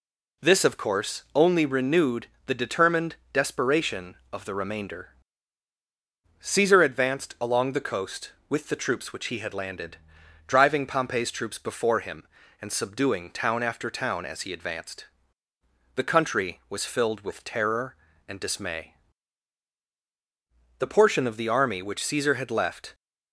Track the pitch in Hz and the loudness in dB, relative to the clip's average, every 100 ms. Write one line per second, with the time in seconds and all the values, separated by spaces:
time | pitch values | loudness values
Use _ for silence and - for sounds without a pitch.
0 | _ _ _ _ 139 185 143 - 113 98 | _ _ _ _ 4 6 4 2 0 0
1 | - - _ 139 170 175 147 131 131 165 | 0 -10 _ 4 6 6 2 2 2 4
2 | 143 120 - _ - 120 120 - 170 165 | 2 0 -8 _ -6 -4 -2 4 4 4
3 | 165 - _ 135 139 - 127 156 - 98 | -2 -10 _ 0 0 0 2 2 0 -6
4 | 90 90 _ 104 - 98 98 107 98 87 | -10 -18 _ -12 -8 -4 -4 -4 -6 -10
5 | - _ _ _ _ _ _ _ _ _ | -16 _ _ _ _ _ _ _ _ _
6 | _ _ _ _ - 190 196 190 147 127 | _ _ _ _ -2 2 6 6 6 4
7 | 131 135 - - 120 123 131 135 - 104 | 0 0 -8 -6 0 2 2 -2 -4 -4
8 | 95 - - _ _ 139 - 151 - 117 | -4 -8 -14 _ _ -4 -2 -4 -2 -2
9 | - - - 117 104 98 95 90 85 - | -4 -10 -8 -6 -6 -6 -6 -8 -12 -14
10 | - - - - - 131 143 147 135 135 | -20 -20 -20 -20 2 6 6 4 -2 -2
11 | 127 123 120 - 113 - - - 117 110 | -2 -2 -2 -4 -8 -6 -8 0 2 2
12 | 92 78 - _ - _ 104 - 104 107 | -2 -12 -16 _ -20 _ -8 -6 -6 0
13 | 135 98 87 - 120 117 120 - 120 - | 0 0 -4 -4 -2 0 -4 -4 -8 -4
14 | 127 90 71 80 98 82 87 82 - - | -4 -4 -6 -10 -8 -8 -6 -8 -10 -18
15 | - _ _ _ _ _ _ _ _ - | -20 _ _ _ _ _ _ _ _ -6
16 | - 165 156 113 92 - _ 101 - - | 2 2 2 -2 -4 -8 _ -8 -4 -2
17 | 113 107 101 - - 120 107 113 131 _ | -2 -2 -8 -10 -8 -2 -2 -2 -6 _
18 | _ _ - 98 98 - 95 82 - _ | _ _ -14 -8 -6 -6 -6 -8 -10 _
19 | _ _ _ _ _ _ _ _ _ _ | _ _ _ _ _ _ _ _ _ _
20 | _ _ _ _ _ _ _ _ 127 - | _ _ _ _ _ _ _ _ 0 6
21 | 214 - 127 110 113 117 135 95 98 95 | 6 4 -2 -2 0 2 2 0 -6 -6
22 | - 147 143 127 131 110 87 - - _ | -4 0 0 0 0 0 0 -4 -20 _
23 | _ _ _ | _ _ _